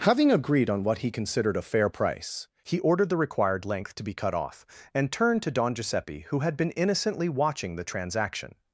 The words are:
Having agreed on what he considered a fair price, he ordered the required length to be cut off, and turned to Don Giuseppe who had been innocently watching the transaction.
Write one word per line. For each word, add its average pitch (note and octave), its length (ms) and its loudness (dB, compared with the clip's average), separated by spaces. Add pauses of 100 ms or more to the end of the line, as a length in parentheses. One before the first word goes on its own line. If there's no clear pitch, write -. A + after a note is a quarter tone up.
Having C4+ 300 6
agreed C#3+ 360 4
on G2+ 140 0
what G#2 160 2
he A#2+ 140 -4
considered G#2 480 0
a F2 40 -2
fair G#2 280 2
price, - 580 -4 (160)
he - 160 -2
ordered F3 300 2
the F3 80 0
required F#2+ 480 0
length G2+ 300 -6
to - 80 -10
be G2+ 100 -6
cut F#2+ 200 -2
off, D#2 320 -6 (280)
and C#3 180 0
turned A#3 300 2
to D3+ 100 -2
Don A#2+ 220 0
Giuseppe F#2+ 460 -4 (100)
who C#3 100 0
had D3+ 160 -2
been E3 160 -2
innocently F#3 560 0
watching C#3 480 -2
the E2+ 80 -6
transaction. F#2+ 720 -4 (200)